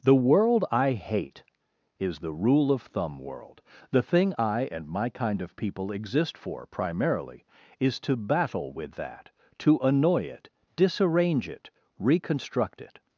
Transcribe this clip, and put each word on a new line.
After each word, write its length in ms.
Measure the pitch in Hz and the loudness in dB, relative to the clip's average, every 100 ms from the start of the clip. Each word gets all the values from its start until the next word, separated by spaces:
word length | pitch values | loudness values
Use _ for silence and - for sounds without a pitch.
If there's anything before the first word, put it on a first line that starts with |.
The 120 | 131 | 6
world 500 | 135 127 170 226 233 - | 6 6 4 4 2 2
I 220 | 117 139 | 2 2
hate 500 | 117 - 104 69 - _ _ _ _ _ _ | -2 -2 -2 -2 -12 _ _ _ _ _ _
is 200 | 95 78 | -4 -4
the 140 | 80 | -8
rule 380 | 78 107 143 139 | -2 2 4 2
of 100 | 135 | 0
thumb 380 | - 104 82 69 | -2 -6 -4 -6
world, 420 | 67 131 113 - _ - - | -12 -12 -14 -20 _ -20 0
the 100 | 127 | 0
thing 320 | - 175 196 160 | 2 2 2 0
I 240 | 110 110 131 | 0 0 -2
and 160 | 82 76 | -6 -6
my 220 | 90 120 | -4 -4
kind 320 | - 113 101 | -2 -4 -2
of 160 | 90 - | -6 -4
people 340 | 107 95 95 | -6 -4 -6
exist 460 | 101 107 127 165 - | -6 -4 -2 -2 -6
for 280 | 98 65 62 | -10 -10 -10
primarily 800 | - 90 85 156 107 65 64 _ _ - _ | -6 -4 -2 -2 -2 -6 -14 _ _ -20 _
is 200 | 131 - | -2 -2
to 160 | - 123 | -4 -4
battle 560 | 104 156 147 98 69 | 0 0 0 -4 -8
with 220 | 73 73 | -8 -10
that, 340 | - 67 60 - _ _ - | -8 -10 -12 -20 _ _ -2
to 180 | - 151 | 2 4
annoy 400 | 131 139 160 165 | 4 4 2 2
it, 260 | 76 64 - _ _ | -2 -10 -20 _ _
disarrange 760 | - 185 - 185 165 175 147 90 | 0 0 2 2 2 2 0 -2
it, 200 | 71 - _ _ _ | -12 -16 _ _ _
reconstruct 840 | 104 170 - 143 - 131 113 - | 2 2 0 -4 -2 -2 -2 -4
it. 200 | - - _ | -20 -20 _